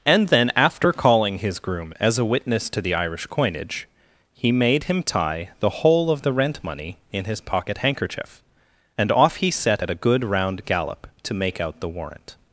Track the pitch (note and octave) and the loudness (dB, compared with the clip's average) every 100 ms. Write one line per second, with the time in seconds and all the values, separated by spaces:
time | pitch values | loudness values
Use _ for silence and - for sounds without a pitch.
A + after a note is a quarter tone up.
0 | - F#3+ G3+ B2+ A#2+ - D3+ - F3+ - | 4 4 4 4 4 4 2 2 0 4
1 | B2+ A#2 G#2 F#2+ G#2 F2+ - F2 E2 E2 | 4 4 2 -2 -4 -4 -6 -6 -8 0
2 | A2 A2+ A2+ B2 - A2+ - A2+ F2+ E2+ | 0 2 0 0 0 -2 -2 -4 -2 -2
3 | E2+ E2 - - B2 D#2+ D#2 - - _ | -2 -6 -6 -2 -2 -2 -10 -12 -14 _
4 | _ _ _ _ A#2+ B2 A#2+ C#3+ - F#3 | _ _ _ _ 2 4 4 2 0 -2
5 | - - D#2+ D#2+ F2+ - G#2 - D#3 E3 | 0 -2 -2 -4 -10 -2 -2 2 4 4
6 | E3 D3 C#3+ C3 C#3 D3 F2 C#2+ D#2 - | 2 0 0 0 -2 -4 -8 -8 -10 -14
7 | _ G2 F#2+ G#2+ - F#2 - G2+ C#3 C3+ | _ -8 -6 -8 -2 -4 -2 -2 -2 -2
8 | - - - - _ _ _ _ _ - | -6 -6 -12 -16 _ _ _ _ _ -2
9 | G#2 B2 D#3 - F#3 - A#2 G#2 F2+ E2+ | 2 6 4 4 -2 0 0 0 -2 0
10 | A#2+ B2+ A#2 G2 F#2+ F#2 - F2+ D2 - | 2 2 0 0 0 -4 -2 -2 -2 -8
11 | - _ - G2 F#2+ - E2 - E2+ E2+ | -16 _ -8 -2 -2 -2 -6 -6 -8 -8
12 | D#2 D#2 - - _ | -10 -14 -20 -20 _